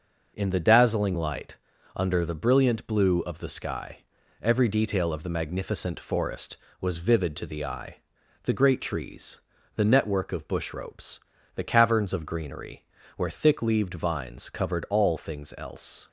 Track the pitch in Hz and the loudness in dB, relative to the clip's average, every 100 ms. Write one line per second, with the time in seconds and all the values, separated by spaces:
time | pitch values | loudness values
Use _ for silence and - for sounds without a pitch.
0 | _ _ _ - 98 90 82 113 123 104 | _ _ _ -4 0 2 6 8 8 2
1 | 104 87 78 71 - - _ _ _ - | 0 0 -2 -4 -10 -20 _ _ _ -2
2 | 95 90 85 80 110 135 131 113 - 107 | 2 2 0 0 2 4 4 0 -2 2
3 | 98 87 85 82 85 - 76 64 50 - | 4 4 0 -6 -6 -4 -4 -6 -8 -14
4 | _ _ _ _ 110 117 120 107 110 98 | _ _ _ _ 0 2 2 2 0 0
5 | 85 78 85 82 78 90 95 104 92 82 | 0 -2 -2 -4 -2 -4 -2 -2 -2 -4
6 | - 90 76 57 - - _ _ 92 85 | -4 -2 -2 -4 -8 -10 _ _ -4 -2
7 | 87 113 90 73 80 78 69 64 52 - | 2 4 2 -4 -8 -6 -6 -6 -10 -16
8 | _ _ _ _ - 104 139 131 - 90 | _ _ _ _ -4 4 4 4 -2 -4
9 | 57 - - - _ _ _ - 104 131 | -6 -10 -12 -12 _ _ _ 0 4 4
10 | - 98 90 87 - 90 - 71 - - | 4 -2 0 -6 -2 -4 -4 -10 -10 -12
11 | - - _ _ _ - - 120 113 113 | -12 -12 _ _ _ -8 2 4 4 2
12 | 101 92 80 85 76 73 57 - _ _ | 0 -4 -4 -6 -6 -8 -12 -14 _ _
13 | - - 87 - 151 147 113 110 95 87 | -20 -6 -6 2 2 2 0 0 0 -2
14 | 87 78 62 62 - - 90 85 - 107 | -2 -2 -6 -10 -12 -4 -2 -2 -2 0
15 | 98 80 - 73 71 - 71 - - - | 2 0 -4 -8 -10 -10 -12 -8 -8 -8
16 | - | -10